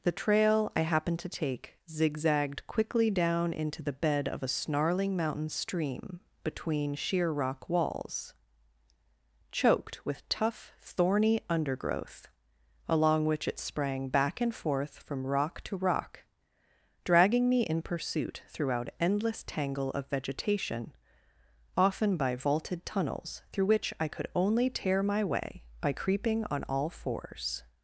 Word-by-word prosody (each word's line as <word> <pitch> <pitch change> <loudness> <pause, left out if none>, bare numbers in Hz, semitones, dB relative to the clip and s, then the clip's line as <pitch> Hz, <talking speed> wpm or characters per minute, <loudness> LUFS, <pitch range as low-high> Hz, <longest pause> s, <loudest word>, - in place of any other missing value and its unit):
The 175 - +3
trail 215 +2 +4
I - - +4
happened 160 +1 +1
to 180 +1 -6
take 140 -8 -5
zigzagged 155 -2 +1
quickly 220 0 +2
down 170 -2 +2
into 155 0 -4
the 145 0 -2
bed 145 +1 +1
of - - -5
a 130 - -2
snarling 165 +8 +1
mountain 155 -2 -1
stream 170 +3 -4 0.2
between 150 -2 -2
sheer 175 +2 +1
rock 130 -3 -3
walls, 170 -1 -1 1.2
choked - - +2
with 145 -1 -5
tough, 220 0 -1
thorny 210 +5 +3
undergrowth, 155 -6 -2 0.6
along 155 -1 +4
which 155 0 0
it - - -2
sprang 135 -2 -2
back 140 - +2
and 235 -1 +1
forth 145 -1 -2
from 130 -2 -5
rock 140 +4 0
to 195 - -4
rock, 185 0 -1 0.8
dragging 195 +8 +6
me 250 0 +4
in 165 -6 0
pursuit 170 -1 -3
throughout 125 -5 -2
endless 205 +6 +1
tangle 140 -2 -2
of 140 -1 -4
vegetation, 135 - -2 0.8
often 195 +1 +4
by 130 -4 +1
vaulted 155 +6 -1
tunnels 170 -3 -3
through 195 -1 +2
which 215 0 +3
I 160 - +1
could - - -6
only 220 +8 +3
tear 190 -4 +1
my 205 +1 +2
way 175 - -3
by 140 - +1
creeping 215 - 0
on 145 -6 -2
all 135 +3 +1
fours. 165 - -5
160 Hz, 135 wpm, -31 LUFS, 145-195 Hz, 1.2 s, dragging